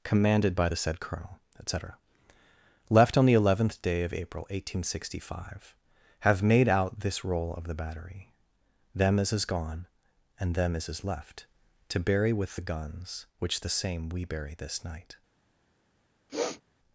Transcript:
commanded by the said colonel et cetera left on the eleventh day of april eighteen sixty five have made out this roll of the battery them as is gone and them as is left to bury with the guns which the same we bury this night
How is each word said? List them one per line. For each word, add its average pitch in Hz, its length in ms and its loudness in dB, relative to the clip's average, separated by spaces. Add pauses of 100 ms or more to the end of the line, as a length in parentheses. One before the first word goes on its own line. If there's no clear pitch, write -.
commanded 104 520 2
by 87 140 2
the 85 80 -2
said - 240 -4
colonel - 380 -12 (220)
et - 80 -10
cetera - 300 -8 (920)
left 113 280 8
on 135 80 6
the 127 80 8
eleventh 104 480 4
day 87 220 0
of 87 100 -4
april 87 380 -8
eighteen 95 320 -6
sixty - 460 -8
five - 460 -12 (460)
have 98 220 4
made 113 260 8
out 95 320 2
this - 240 -4
roll 85 300 -2
of 85 120 -10
the 82 80 -6
battery 80 560 -10 (640)
them 95 240 4
as 101 140 0
is 104 120 -2
gone 82 420 -6 (520)
and 90 140 0
them 87 220 0
as 80 120 -4
is 85 160 -8
left - 440 -10 (420)
to - 100 -2
bury 101 320 2
with 101 260 -4
the - 60 -8
guns 82 680 -10 (120)
which - 220 -4
the - 80 -8
same 85 400 -4
we 90 160 -4
bury 76 340 -8
this - 260 -10
night 82 320 -14 (1800)